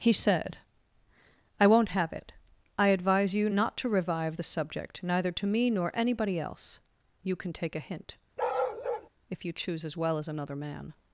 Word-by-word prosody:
he 235 - +6
said. 225 - +3 1.0
'I 205 - +9
won't 225 0 +7
have 175 -3 0
it. - - -11 0.4
I 205 - +5
advise 195 0 +4
you 210 0 +2
not 205 +2 +1
to 250 - -1
revive 165 -5 0
the 170 - -5
subject, 160 +3 -3
neither 180 0 +1
to 195 +4 -3
me 235 +4 +3
nor 180 -5 0
anybody 230 -6 +1
else. 150 - -5 0.4
You 185 -1 -1
can 180 -1 -7
take 165 0 -5
a 155 - -6
hint, - - -10 1.1
if - - -9
you 170 - -4
choose 165 -1 -4
as 155 +1 -6
well 165 -1 +1
as 150 - -5
another 145 -3 -6
man. 145 +2 -9
180 Hz, 180 wpm, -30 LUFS, 160-205 Hz, 1.1 s, I